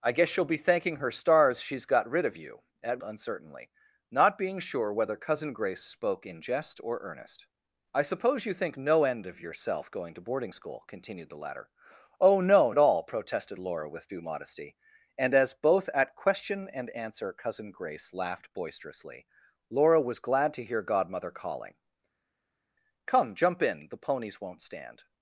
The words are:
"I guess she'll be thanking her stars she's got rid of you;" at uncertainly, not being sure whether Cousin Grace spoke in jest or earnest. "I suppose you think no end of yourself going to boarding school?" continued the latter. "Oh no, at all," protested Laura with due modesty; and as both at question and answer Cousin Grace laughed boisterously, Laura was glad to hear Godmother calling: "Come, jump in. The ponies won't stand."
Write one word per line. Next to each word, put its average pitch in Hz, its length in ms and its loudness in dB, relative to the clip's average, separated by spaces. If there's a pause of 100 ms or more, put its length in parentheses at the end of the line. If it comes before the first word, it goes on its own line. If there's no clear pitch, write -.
"I 120 80 2
guess 170 180 4
she'll 180 160 0
be 151 120 -2
thanking 175 380 2
her 139 160 -2
stars 147 500 6
she's 131 240 -4
got 117 240 2
rid 151 160 0
of 98 100 -2
you;" 71 280 -16 (180)
at 123 200 -4
uncertainly, 80 680 -10 (420)
not 175 260 4
being 190 220 -4
sure 113 340 -2
whether 107 220 0
Cousin 156 380 -4
Grace 101 300 -4
spoke 98 420 -4
in 85 160 -12
jest 131 420 -6
or 117 180 -4
earnest. - 460 -14 (460)
"I 143 80 4
suppose 233 440 0
you 208 80 -2
think 170 220 -4
no 147 300 4
end 120 200 -2
of 90 140 -10
yourself 82 500 -4
going 87 260 -8
to - 60 -14
boarding 117 300 -4
school?" - 380 -12
continued 90 420 -14
the 76 80 -14
latter. 71 320 -10 (500)
"Oh 196 220 8
no, 180 320 8
at 110 80 2
all," 120 260 6
protested 104 540 -6
Laura 87 320 -4
with 80 180 -12
due 92 140 -10
modesty; 76 560 -10 (400)
and 127 160 0
as 135 220 4
both 185 400 4
at 135 200 0
question 196 560 -2
and 127 200 -8
answer 110 420 -8
Cousin 107 380 -8
Grace 78 420 -10
laughed 90 400 -6
boisterously, 76 720 -10 (460)
Laura 156 280 6
was 123 200 -2
glad 139 340 0
to 127 100 -10
hear 110 200 -4
Godmother 92 480 0
calling: 64 480 -10 (1300)
"Come, 127 300 2
jump 175 260 2
in. 85 260 -2
The - 100 -14
ponies 120 420 -6
won't 90 220 -12
stand." 62 420 -16 (180)